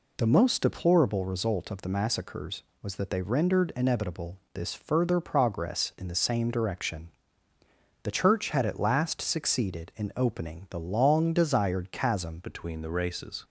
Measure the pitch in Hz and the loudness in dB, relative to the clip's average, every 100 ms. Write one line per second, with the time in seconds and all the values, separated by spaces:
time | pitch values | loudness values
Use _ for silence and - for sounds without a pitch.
0 | _ - 113 147 247 - 127 - 170 180 | _ -2 4 6 4 2 0 2 4 6
1 | 120 101 92 92 113 98 - 98 92 101 | 6 2 0 -2 0 -2 -4 -6 -2 0
2 | 113 - - - 85 - _ _ 101 - | 0 -2 -6 -8 -8 -10 _ _ -10 -6
3 | 98 92 92 127 175 185 175 - 127 120 | -4 -2 0 0 2 2 0 0 0 0
4 | 92 82 85 95 _ - - - - 156 | -2 -4 -8 -10 _ -8 -8 -8 -2 0
5 | 170 175 - 147 120 95 85 - - - | 2 0 2 2 2 0 -4 -4 -6 -6
6 | 90 85 - 120 117 117 110 90 - 78 | -6 -2 0 0 0 0 0 -2 -6 -8
7 | 82 _ _ _ _ _ _ _ _ _ | -12 _ _ _ _ _ _ _ _ _
8 | - - 185 220 - 151 113 - 104 131 | -4 2 4 4 0 0 0 0 2 2
9 | 160 - - 160 - - 101 87 82 - | 0 -4 -4 -4 -2 0 0 -4 -10 -6
10 | 104 - 127 - 82 82 95 87 82 107 | -4 0 0 0 -8 -8 -8 -8 -2 2
11 | 135 156 165 165 160 127 101 92 87 - | 4 4 2 2 2 2 2 0 -4 -2
12 | 127 101 82 80 87 - 85 80 80 87 | 0 0 -2 -8 -10 -8 -6 -6 -4 -2
13 | 90 - - - - | -2 -4 -10 -12 -12